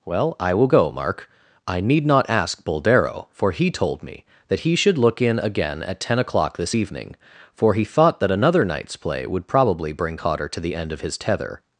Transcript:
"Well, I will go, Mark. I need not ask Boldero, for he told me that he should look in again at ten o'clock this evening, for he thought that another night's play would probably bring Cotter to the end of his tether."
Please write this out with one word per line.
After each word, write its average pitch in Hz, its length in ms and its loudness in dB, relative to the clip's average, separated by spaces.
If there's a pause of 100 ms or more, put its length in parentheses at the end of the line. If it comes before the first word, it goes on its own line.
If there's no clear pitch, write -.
"Well, 113 340 -2
I 90 140 0
will 117 140 4
go, 123 240 4
Mark. 67 380 -6 (400)
I 92 120 -2
need 143 260 2
not 139 240 4
ask 107 340 -2
Boldero, 82 680 2
for 98 200 0
he 170 180 0
told 85 320 -2
me - 220 -16 (240)
that 98 120 -2
he 165 140 0
should 175 240 2
look 117 240 2
in 117 160 2
again 82 440 -4
at - 180 -8
ten 120 180 -2
o'clock 95 380 -2
this 87 180 -4
evening, 73 440 -4 (380)
for 110 200 4
he 110 100 0
thought 156 360 2
that 95 100 0
another 127 340 2
night's 78 320 -6
play 65 300 -6
would 90 220 -6
probably 87 440 2
bring 80 240 -4
Cotter 78 340 -4
to - 120 -8
the 82 160 -4
end 80 160 -6
of 76 100 -8
his 80 160 -8
tether." - 440 -4 (180)